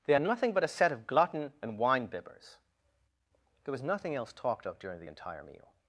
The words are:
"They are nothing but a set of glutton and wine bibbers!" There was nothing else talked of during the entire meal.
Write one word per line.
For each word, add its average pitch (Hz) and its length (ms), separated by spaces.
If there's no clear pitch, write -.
"They 147 100
are 139 60
nothing 226 340
but 185 100
a 156 40
set 170 240
of 113 160
glutton 151 540
and 113 160
wine 123 300
bibbers!" - 500
There 143 80
was 131 120
nothing 175 320
else 117 180
talked - 320
of 90 140
during 90 200
the 82 100
entire 80 360
meal. - 340